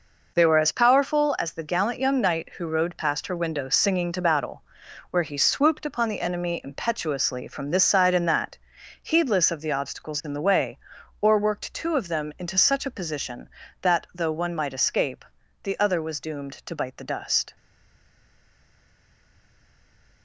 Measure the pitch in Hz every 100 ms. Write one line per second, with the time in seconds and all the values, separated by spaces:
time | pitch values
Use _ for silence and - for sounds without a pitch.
0 | _ _ _ - 165 156 156 - 240 269
1 | 269 294 294 - 165 - 156 175 214 -
2 | 262 277 196 165 - - 170 160 175 -
3 | 151 147 - 175 165 147 135 - 202 185
4 | 175 175 175 151 120 - _ - - -
5 | - 180 156 143 - - 294 - 294 -
6 | 226 208 180 175 175 170 175 147 - -
7 | 160 139 - 127 127 - 143 180 - 196
8 | 180 180 170 139 - - _ - - -
9 | - 320 277 196 - 156 156 139 139 -
10 | - 151 147 143 175 180 123 123 - -
11 | - _ 214 214 208 208 - - 339 311
12 | 175 160 151 - 180 185 - 277 - -
13 | 165 147 - 123 - - - _ 180 170
14 | - - 165 156 175 170 143 131 170 214
15 | 143 131 - _ _ _ 196 196 208 175
16 | 156 151 160 147 139 - - 151 131 -
17 | 127 127 - - - _ _ _ _ _
18 | _ _ _ _ _ _ _ _ _ _
19 | _ _ _ _ _ _ _ _ _ _
20 | _ _